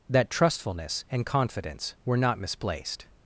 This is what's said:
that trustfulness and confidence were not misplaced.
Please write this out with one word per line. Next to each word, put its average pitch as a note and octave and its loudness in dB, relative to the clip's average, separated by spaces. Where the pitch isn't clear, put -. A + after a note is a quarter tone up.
that B2+ 4
trustfulness F2+ 0
and B2 0
confidence A2 -2
were B2 2
not B2 2
misplaced. - -6